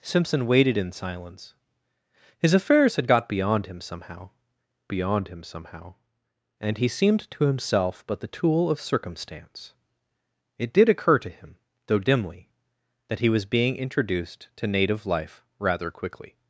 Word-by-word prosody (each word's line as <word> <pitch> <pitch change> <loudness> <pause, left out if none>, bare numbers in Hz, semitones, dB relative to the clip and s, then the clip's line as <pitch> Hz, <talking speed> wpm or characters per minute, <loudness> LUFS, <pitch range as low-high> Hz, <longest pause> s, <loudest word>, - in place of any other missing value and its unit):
Simpson 155 -8 0
waited 130 -1 +5
in 90 -3 -3
silence. 90 -1 -11 0.9
His 165 +1 +3
affairs 250 +6 +5
had - - -2
got 120 -2 +4
beyond 100 0 -1
him 90 -2 -14
somehow 85 +2 -13 0.6
beyond 100 +1 -2
him 85 -2 -16
somehow, 85 +2 -15 0.7
and 105 0 -4
he 125 - +1
seemed 205 - +1
to 150 - -1
himself 125 -9 -1
but - - -6
the - - -10
tool 165 +1 0
of 150 -1 -1
circumstance. 85 - -7 0.8
It 120 -1 -5
did 215 +3 +7
occur 220 - +5
to - - -12
him, - - -23 0.3
though 105 - +3
dimly, 95 -6 -1 0.6
that - - -5
he 120 - +3
was 110 -3 +1
being 120 +4 +1
introduced 130 -10 -4
to - - -5
native 105 +1 0
life 80 -4 -5
rather - - -2
quickly. - - -12
105 Hz, 150 wpm, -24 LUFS, 90-135 Hz, 0.9 s, did